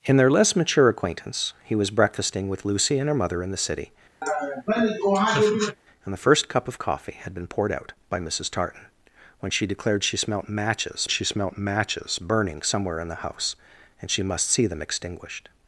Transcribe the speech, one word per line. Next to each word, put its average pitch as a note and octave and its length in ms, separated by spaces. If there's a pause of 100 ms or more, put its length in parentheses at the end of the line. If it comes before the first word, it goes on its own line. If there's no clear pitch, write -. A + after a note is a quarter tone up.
In C3+ 140
their C3 140
less G#3 240
mature D#3 340
acquaintance, - 640 (100)
he - 120
was G2+ 160
breakfasting G2+ 580
with F#2+ 160
Lucy G2+ 320
and C#3 100
her D3+ 80
mother F2 280
in F#2+ 80
the F#2+ 60
city, - 340 (2000)
and G2 80
the F#2+ 120
first - 240
cup - 200
of B2 120
coffee - 420
had F#2 140
been F2 100
poured G#2 260
out - 200 (180)
by F2+ 80
Missus F2 320
Tartan, F2 320 (600)
when F#2+ 100
she G#2+ 160
declared G2+ 340
she - 160
smelt G#2 320
matches G#2+ 580
she - 160
smelt G2+ 340
matches G2+ 600
burning F2 440
somewhere F2+ 380
in E2+ 80
the E2 80
house, - 400 (440)
and G2+ 100
she - 120
must F#2+ 280
see A#2+ 160
them E2 140
extinguished. - 680 (160)